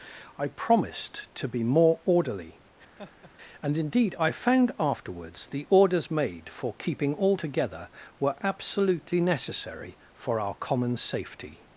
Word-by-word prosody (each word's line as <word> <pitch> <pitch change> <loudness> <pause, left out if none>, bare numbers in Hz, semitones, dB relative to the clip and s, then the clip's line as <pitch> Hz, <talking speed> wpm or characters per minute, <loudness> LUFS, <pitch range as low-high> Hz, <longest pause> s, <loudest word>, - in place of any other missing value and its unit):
I - - -2
promised 230 - -1
to 135 - -4
be 120 -1 -3
more 160 +7 +5
orderly; 100 - 0 1.0
and, 145 +1 -1
indeed, 185 +7 +1
I 160 -1 +3
found 250 0 +3
afterwards 90 - -4
the 140 +1 -7
orders 190 -3 +6
made 130 - -3
for - - -7
keeping 145 0 -2
all 195 +4 +3
together 160 -7 -3 0.3
were 140 0 0
absolutely 185 -3 0
necessary 175 -6 -3 0.2
for 115 -2 -3
our 100 -1 -3
common 125 -3 -1
safety. - - -7
155 Hz, 125 wpm, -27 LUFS, 125-185 Hz, 1.0 s, orders